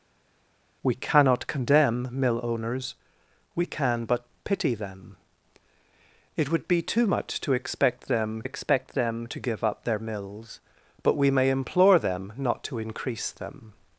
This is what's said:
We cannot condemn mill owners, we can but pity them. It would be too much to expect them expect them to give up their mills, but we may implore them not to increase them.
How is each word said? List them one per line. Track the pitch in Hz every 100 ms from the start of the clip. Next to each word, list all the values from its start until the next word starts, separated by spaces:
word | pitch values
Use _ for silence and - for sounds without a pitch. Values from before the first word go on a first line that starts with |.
| _ _ _ _ _ _ _ _
We | 135
cannot | 123 - 151 139 123 -
condemn | 139 120 147 135 120 123
mill | 127 127 117
owners, | 120 117 113 127 - - _ _ _ _ _
we | - 175
can | - 135 120
but | 117 120 _ _
pity | - 196 147
them. | 104 98 95 98 95 _ _ _ _ _ _ _ _ _ _ _ -
It | 139
would | 160 -
be | 175
too | 165 226 226
much | 110 - -
to | -
expect | 127 - - 131 - -
them | 117 110 110
expect | - - - 135 - -
them | 117 113 117
to | 135
give | 113 107
up | 110 -
their | - 107
mills, | 110 107 98 104 113 - _ _ _ _
but | - 143
we | 139
may | 135 135
implore | 135 131 180 190 180
them | 104 90 98 110
not | 131 -
to | - 120
increase | 110 107 - 117 -
them. | - 95 - 107 - _